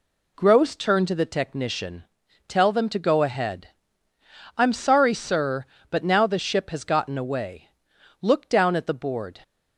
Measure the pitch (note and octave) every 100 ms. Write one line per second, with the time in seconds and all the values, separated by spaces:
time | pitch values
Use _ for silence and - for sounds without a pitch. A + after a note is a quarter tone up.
0 | _ _ _ - F#3+ A3+ D#4 - - G3
1 | F#3 E3+ D#3+ D3+ C3+ C3+ B2 - F2+ F2
2 | - _ _ _ _ F#3+ G3 G#3+ A3+ G3+
3 | E3+ D#3 C#3+ C3 A#2 F#2+ - _ _ _
4 | _ _ _ - - - B3 A3+ - C#4
5 | C4 A3 - F3 C#3+ C3+ - _ _ E3
6 | F3 F#3+ A3 F#3+ - G3 - D3+ - D#3
7 | - C#3 B2+ C3+ A2+ F2 _ _ _ _
8 | - _ G3 D4+ _ A3 F3+ F3 - C3+
9 | C#3+ B2 G2 F2+ _ _ _